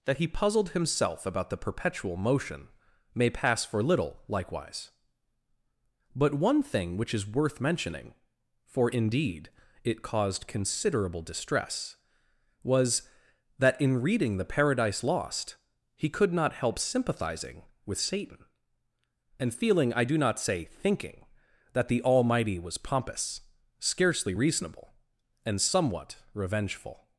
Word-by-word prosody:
That 135 - +1
he 165 - +1
puzzled 205 +4 +2
himself 170 -4 0
about - - -3
the - - -4
perpetual 90 -4 -4
motion 95 - -1 0.4
may 120 +1 +4
pass - - +2
for - - -1
little - - +1
likewise; - - -6 1.3
but 145 +2 +3
one 225 - +4
thing 90 - -3
which 115 +2 -3
is 105 -3 -2
worth 140 +5 -1
mentioning, 135 - -2 0.5
for 120 -2 +2
indeed 115 - -1 0.3
it 115 - -2
caused 100 -3 -2
considerable 100 -3 -1
distress, 80 - -3 0.7
was, 130 0 +3 0.5
that 130 +2 +5
in 130 -4 +3
reading 145 - +2
the 95 - -3
Paradise 130 -8 +2
Lost - - -2 0.4
he 155 - -2
could 200 +4 +2
not 160 -4 +2
help 115 -3 -1
sympathizing 80 - -3 0.2
with - - -4
Satan, - - -3 0.9
and 120 - -1
feeling 165 - +3
I 120 +1 +3
do 150 +7 +2
not 145 -7 +2
say 85 -6 -1
thinking 195 - -3 0.5
that 125 -1 +1
the 120 -1 +2
Almighty 120 -5 +4
was 85 -1 -6
pompous, - - -3 0.4
scarcely 175 - +2
reasonable, 140 - -1 0.5
and 105 -4 -2
somewhat 170 - +1
revengeful. 100 -1 -4
125 Hz, 125 wpm, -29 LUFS, 105-150 Hz, 1.3 s, that